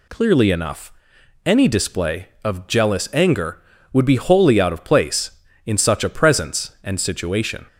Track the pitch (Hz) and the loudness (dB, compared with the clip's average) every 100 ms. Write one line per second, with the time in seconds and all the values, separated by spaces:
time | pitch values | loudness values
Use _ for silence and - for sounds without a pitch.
0 | _ - 226 156 104 85 80 71 - - | _ -4 2 4 4 0 -6 -10 -18 -20
1 | _ _ _ _ - 233 247 107 - - | _ _ _ _ 0 2 4 2 -2 -4
2 | 82 82 - _ 110 90 90 113 107 95 | -4 -6 -12 _ -8 -8 -4 0 0 -2
3 | - 143 185 110 82 - _ _ _ 131 | -4 0 0 0 -4 -12 _ _ _ 0
4 | 131 127 - 185 180 104 90 85 - 143 | 2 0 2 4 4 4 2 -4 2 2
5 | 76 - - _ _ _ - 107 - 104 | 2 -6 -8 _ _ _ -6 -2 0 0
6 | 95 - 160 127 76 - - _ - 95 | -4 2 2 2 -4 -10 -10 _ -8 -6
7 | - 85 87 101 110 - - | -6 -6 -4 -4 -6 -10 -16